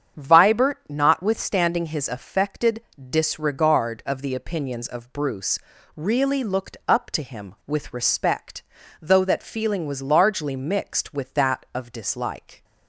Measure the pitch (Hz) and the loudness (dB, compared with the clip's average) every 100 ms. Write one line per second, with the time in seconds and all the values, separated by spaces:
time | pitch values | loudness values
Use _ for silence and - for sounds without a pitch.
0 | _ - 139 165 196 220 269 - - 147 | _ -16 6 8 8 4 0 -2 -10 2
1 | 147 160 190 226 - 190 175 170 165 156 | 4 4 0 -2 -2 0 0 0 -2 -4
2 | - 127 - 190 196 - 233 220 _ - | -4 -8 -4 -2 -2 0 0 0 _ -20
3 | 131 156 156 - 151 139 156 147 117 113 | -2 0 0 -2 -4 2 4 4 0 -6
4 | - 135 139 127 - 165 135 120 117 123 | -6 -4 -2 -4 -4 -4 -4 -6 -8 -12
5 | 120 - 143 101 - - _ - _ - | -10 -4 -4 -2 -6 -6 _ -20 _ -6
6 | 165 240 269 277 233 180 - - - 214 | -2 0 2 0 0 -2 -4 -10 0 0
7 | - - 135 117 101 - - 147 - 123 | 0 -8 -6 -10 -12 -14 -4 -4 -4 -6
8 | - - 180 147 - - _ _ - - | -4 0 0 -2 -6 -20 _ _ -20 -18
9 | 151 190 185 165 - 226 214 202 151 135 | 2 2 4 -2 -4 -4 -2 -2 -4 -6
10 | 135 156 208 196 147 135 135 196 - - | 2 4 4 0 -6 -6 -2 -4 -4 -8
11 | - 143 131 - 135 131 _ 131 120 - | -6 -8 -2 0 0 0 _ -8 -8 -10
12 | - 120 120 76 _ - _ _ | -8 -6 -6 -6 _ -20 _ _